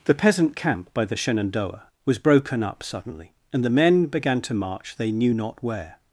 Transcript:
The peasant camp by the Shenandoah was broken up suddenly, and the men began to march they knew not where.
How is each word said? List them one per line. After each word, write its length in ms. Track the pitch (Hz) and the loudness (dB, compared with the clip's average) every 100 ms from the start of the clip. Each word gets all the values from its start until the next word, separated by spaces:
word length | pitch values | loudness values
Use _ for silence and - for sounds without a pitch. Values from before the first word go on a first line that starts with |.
The 100 | - | 2
peasant 400 | 147 214 185 160 | 4 4 4 0
camp 340 | - 170 92 90 | 0 -2 -2 -4
by 120 | - | -4
the 100 | 107 | -2
Shenandoah 680 | 113 - 113 101 110 95 92 - _ | -2 -2 0 0 -2 -4 -8 -20 _
was 120 | - 123 | -2 0
broken 460 | 156 143 139 123 | 4 4 4 -4
up 180 | 104 - | -4 -6
suddenly, 520 | - 104 120 80 85 _ _ | -12 -12 -12 -14 -18 _ _
and 100 | 135 | -2
the 60 | 120 | 2
men 380 | 127 170 180 160 | 4 4 4 2
began 340 | 156 139 127 | -2 -2 -2
to 120 | - | -2
march 420 | 107 92 95 - - | -6 -4 -8 -12 -6
they 140 | 113 | -4
knew 220 | 110 123 | 0 2
not 300 | 113 110 - | 0 -4 -6
where. 380 | 117 110 80 - _ | -6 -6 -10 -18 _